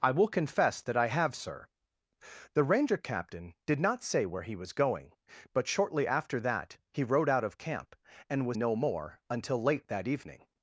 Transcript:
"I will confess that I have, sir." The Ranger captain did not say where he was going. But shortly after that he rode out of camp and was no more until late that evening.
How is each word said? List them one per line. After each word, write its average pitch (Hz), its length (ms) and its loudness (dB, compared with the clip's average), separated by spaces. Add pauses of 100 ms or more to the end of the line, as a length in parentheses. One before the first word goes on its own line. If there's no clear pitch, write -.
"I 131 80 4
will 175 160 4
confess 160 540 0
that 120 160 -2
I 120 100 4
have, 147 280 0
sir." 67 320 -10 (880)
The 151 80 6
Ranger 214 340 2
captain 87 560 -8 (140)
did 147 120 2
not 214 240 0
say 131 220 0
where 90 180 -4
he 110 120 -8
was 92 180 -10
going. 123 400 0 (400)
But 127 140 2
shortly 156 400 0
after 131 320 0
that 110 380 -4 (140)
he 143 120 -2
rode 139 260 4
out 131 140 4
of 104 140 -4
camp - 380 -8 (340)
and 135 180 0
was 120 100 -2
no 117 180 2
more 98 540 -4
until 120 320 -2
late 139 260 0
that 98 200 -4
evening. 120 400 -6 (140)